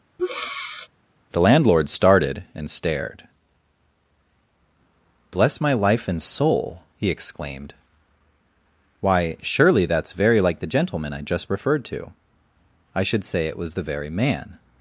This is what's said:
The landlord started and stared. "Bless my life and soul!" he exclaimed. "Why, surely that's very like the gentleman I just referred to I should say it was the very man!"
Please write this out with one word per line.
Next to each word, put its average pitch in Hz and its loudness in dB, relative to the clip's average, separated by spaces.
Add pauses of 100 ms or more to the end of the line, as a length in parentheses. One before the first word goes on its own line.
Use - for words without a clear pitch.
(1300)
The 87 2
landlord 98 6
started 90 4 (100)
and 76 -8
stared. 73 -4 (2000)
"Bless 113 2
my 147 0
life 107 2
and 85 -2
soul!" 98 -2 (140)
he 101 0
exclaimed. 71 -8 (1300)
"Why, 90 2
surely 139 4
that's 78 -2
very 110 2
like 87 0
the 90 -6
gentleman 80 -4
I 73 -10
just 85 -4
referred 135 -2
to - -10 (800)
I 95 0
should 98 -2
say 82 -2
it - -8
was 82 -8
the 95 -4
very 73 -6
man!" 92 -4 (240)